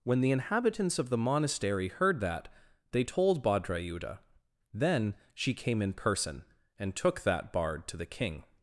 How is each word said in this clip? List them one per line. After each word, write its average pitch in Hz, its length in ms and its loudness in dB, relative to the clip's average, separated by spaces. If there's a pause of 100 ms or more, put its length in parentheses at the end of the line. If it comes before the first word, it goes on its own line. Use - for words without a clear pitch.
When 127 180 2
the 131 100 4
inhabitants 208 640 2
of 123 120 -2
the 123 80 2
monastery 113 720 0
heard 185 320 0
that, 85 260 -2 (440)
they 123 120 2
told 180 420 2
Bhadrayudha; 87 760 -2 (520)
then 113 440 0 (180)
she - 180 -2
came 113 300 -2
in 98 100 0
person, 80 520 -2 (340)
and 98 160 -4
took - 260 0
that - 320 0
bard 80 360 -2
to - 80 -12
the 85 100 -6
king. 80 380 -6 (180)